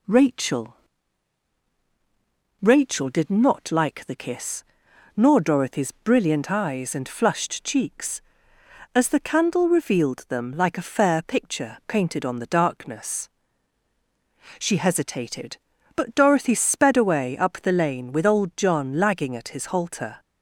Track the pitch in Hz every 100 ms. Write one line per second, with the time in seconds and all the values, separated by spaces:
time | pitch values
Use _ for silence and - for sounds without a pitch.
0 | - 233 277 - - 127 113 _ _ _
1 | _ _ _ _ _ _ _ _ _ _
2 | _ _ _ _ _ _ 196 277 269 -
3 | 135 165 156 202 262 - - 160 156 -
4 | - 127 - 117 - - _ _ _ _
5 | _ - 262 277 160 147 131 - 135 _
6 | - 247 170 151 139 202 180 131 127 143
7 | 131 - 226 - - - - 277 190 -
8 | - - _ _ _ _ _ - - 240
9 | 247 294 - 311 339 349 349 339 - 185
10 | 143 127 - 127 120 147 180 190 - -
11 | 196 165 - 262 _ - 113 - - 220
12 | 175 156 131 123 117 170 170 - - 110
13 | - - - _ _ _ _ _ _ _
14 | _ _ _ _ - - - 175 180 170
15 | - 135 117 - 117 - _ _ _ -
16 | 233 - 285 285 - 214 - - 277 262
17 | 208 151 127 135 185 - 196 180 156 127
18 | 123 143 196 214 190 - 196 160 131 143
19 | 208 185 139 120 - - - 185 170 -
20 | 110 - _ _